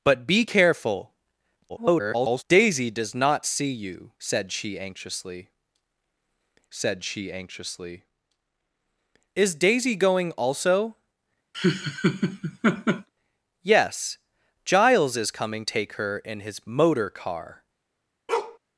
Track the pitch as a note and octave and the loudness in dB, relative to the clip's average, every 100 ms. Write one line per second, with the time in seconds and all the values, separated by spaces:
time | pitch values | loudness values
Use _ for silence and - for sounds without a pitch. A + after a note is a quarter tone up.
0 | - C3 A#2+ G#3 A#3 G3+ F3 D#3 A#2 F#2+ | 4 2 4 2 4 6 6 4 -2 -2
1 | - _ _ _ _ _ _ F2+ A#3 E3+ | -6 _ _ _ _ _ _ -2 2 2
2 | G#2 A#2 C3 B2+ - F3+ A#3 C#3 A#2+ A2 | 2 0 0 0 4 4 6 0 -4 -4
3 | G#2+ B2 C3+ C#3+ - - C#3+ A#2+ G2 E2 | -6 0 0 0 -2 -4 -4 -6 -10 -12
4 | G#2 _ - A#2 F#2+ - G#2+ F#2 F#2+ F#2 | -16 _ -4 -4 -2 -8 -8 -8 -10 -12
5 | F#2 - F#2 F2+ F#2+ _ _ _ _ _ | -12 -10 -10 -14 -14 _ _ _ _ _
6 | _ _ _ _ _ _ _ - A#2 F#2+ | _ _ _ _ _ _ _ -4 -4 -2
7 | - A2 F#2+ F#2 F#2 - F2+ - F2 F2 | -8 -8 -8 -10 -12 -14 -14 -12 -12 -14
8 | _ _ _ _ _ _ _ _ _ _ | _ _ _ _ _ _ _ _ _ _
9 | _ _ _ - G3+ D3+ F3 B3 B3 G3 | _ _ _ 0 0 4 2 4 0 2
10 | F#3+ F#3 F3 - B2 C#3+ F#3 F#3+ A3+ - | 2 2 -2 -2 -2 0 2 2 0 -8
11 | _ _ _ _ _ - F#3 - D3+ - | _ _ _ _ _ 0 0 0 -8 -2
12 | F3+ - F#3 - D#3+ - G#3+ - - - | -2 0 -4 -4 -10 0 0 0 -4 -4
13 | - _ _ _ _ _ F#3 G#3 G2 - | -8 _ _ _ _ _ 4 4 4 -4
14 | - - _ _ _ _ - F#3 A#3+ A#3 | -10 -12 _ _ _ _ 2 4 6 6
15 | C#3+ A#2+ G#2 - A2 A2 G#2+ A2+ G#2 - | 2 0 -4 -4 -6 -4 -4 -2 -4 -4
16 | G#2 G2+ - G#2+ G#2 G2 - B2 E3 C3 | -4 -4 -8 -10 -10 -12 -6 2 4 4
17 | G2 - G2 E2 E2+ - _ _ _ _ | -2 -6 -8 -6 -10 -18 _ _ _ _
18 | _ _ - A4+ - - _ | _ _ -4 -4 -4 -18 _